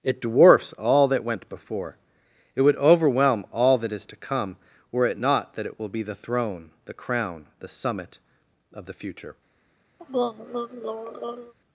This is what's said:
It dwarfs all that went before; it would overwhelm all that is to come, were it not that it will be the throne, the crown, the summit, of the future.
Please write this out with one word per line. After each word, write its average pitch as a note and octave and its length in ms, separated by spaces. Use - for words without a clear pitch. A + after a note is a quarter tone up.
It B2+ 180
dwarfs B2+ 520
all C3+ 360
that C3 140
went A2+ 240
before; F#2+ 500
it C3+ 80
would C#3+ 140
overwhelm C#3 720
all B2 260
that A2+ 140
is G#2 160
to - 80
come, G#2 420
were B2 140
it G2+ 140
not B2 340
that G#2 140
it - 100
will G#2+ 120
be A2 120
the G2+ 140
throne, G2+ 560
the G#2 80
crown, F#2+ 520
the - 80
summit, G2+ 500
of G2 140
the F#2+ 60
future. E2+ 420